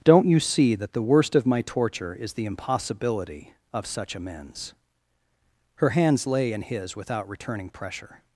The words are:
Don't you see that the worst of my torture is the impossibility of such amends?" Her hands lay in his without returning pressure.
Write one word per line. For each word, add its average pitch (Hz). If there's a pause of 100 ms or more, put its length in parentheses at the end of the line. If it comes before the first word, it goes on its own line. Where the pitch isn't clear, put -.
Don't 165
you 165
see 127
that 101
the 120
worst 143
of 131
my 123
torture 107
is 110
the 113
impossibility 104 (200)
of 107
such -
amends?" 85 (1000)
Her -
hands 156
lay 131
in 104
his 95
without 104
returning 98
pressure. - (140)